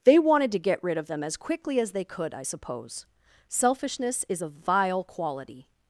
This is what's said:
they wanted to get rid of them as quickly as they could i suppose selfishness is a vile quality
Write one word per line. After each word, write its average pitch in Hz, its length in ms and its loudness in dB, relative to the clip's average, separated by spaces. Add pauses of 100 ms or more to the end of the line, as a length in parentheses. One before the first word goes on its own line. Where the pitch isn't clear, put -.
they 277 140 10
wanted 302 360 4
to 196 60 -2
get 185 240 0
rid 175 140 -2
of 156 120 -6
them 151 180 -4
as 156 120 -6
quickly 294 440 -2
as 214 100 -2
they 190 140 -6
could - 280 -8
i 135 120 -14
suppose 123 640 -10 (400)
selfishness 254 800 -2
is 175 140 -4
a 160 80 -6
vile 185 540 0
quality 135 640 -8 (220)